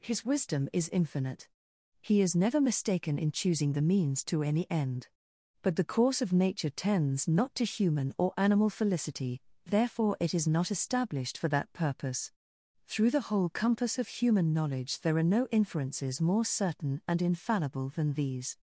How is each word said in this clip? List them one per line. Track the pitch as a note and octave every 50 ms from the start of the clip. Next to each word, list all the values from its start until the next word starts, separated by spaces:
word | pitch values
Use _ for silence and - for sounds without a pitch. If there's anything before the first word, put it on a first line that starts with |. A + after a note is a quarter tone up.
| -
His | - A#3 - -
wisdom | A3+ C#4+ D4 - - D#3 C#3 C#3 - -
is | F3+ D#3+ -
infinite: | - F#3 E3+ - - D3 C3 C3 C3 - - _ _ _ _ _ _ _ _ _ _ _
He | - - G#3+ G3+
is | G3 F3 E3+
never | E3+ F#3 A3+ C4+ D4+
mistaken | C#4 B3+ G#3 - - - F#3+ E3+ - D#3+ C#3+ D3
in | E3 D3+
choosing | - - - F#3 E3+ C#3+ D3 C#3+ C#3
the | C#3+
means | D3 E3 F#3+ G3+ E3+ C#3+ C3+ - -
to | - F3 D#3
any | D3 D3 D3+ D#3+ F#3 _
end: | F3 D#3+ C#3 B2+ B2+ B2 - _ _ _ _ _ _ _ _ _ _ _
But | - F#3+ E3
the | - E3+
course | - - A3+ A#3 C4 C4 -
of | B3+ F3+
Nature | F#3 F3+ F#3 F#3+ F#3+ - - D3
tends | - - - G3+ G#3 F3+ D3+ C#3 C3+ C#3 - -
not | D#3+ F3 B3 C4+ _
to | - B3
human | - - - G#3 F3 D3+ D3 C3+ C3+ - -
or | F3+ F#3 - -
animal | G3 G3+ G#3 G3+ G#3+ G#3+
felicity: | - - A3+ G#3 F#3+ D#3+ - D#3 - - C3 B2 B2+ B2+ _ - - _ _
therefore | E3+ G3+ G#3 A#3+ A#3+ - - A3 G#3 - -
it | E3+ D#3+ -
is | E3+ D3+ D#3
not | D#3 E3 F3+ -
established | G#3 - - - - B3 B3+ - D3 C#3 B2+ - -
for | - - D3+
that | D3 C#3+ - _ _
purpose. | - E3+ D3 C3+ - - C3 B2+ - - - _ _ _ _ _ _ _ _ _ _ _
Through | - - - G#3+ A#3+
the | A3+ D4 A3+ -
whole | G#3+ G3+ F#3 E3+
compass | _ - G#3+ A#3+ A#3 - B3 A#3 - -
of | A#3+ -
human | - - B3 A#3+ A3 G3 E3 D#3+ D#3
knowledge, | D#3+ D#3 D3 C#3 B2+ B2+ - - -
there | - E3 D#3 D#3+
are | D#3+ E3+
no | G3 A3+ B3+ -
inferences | - G#3+ G#3 - - D#3+ C3+ C3 C3 - C#3 C3 B2+ -
more | D#3+ E3 F#3+ A3 A3+
certain | - - - G3+ F3 D#3 - D#3 C#3 C3+ D3 _
and | - E3+ E3
infallible | F3+ F3 F3 E3+ - - A3+ G3 D#3 C#3 - C3+ C3 C3+
than | - E3 D3+ D3+ C#3
these. | D3+ C#3+ C3+ C3 B2+ B2+ - - _ _ _ _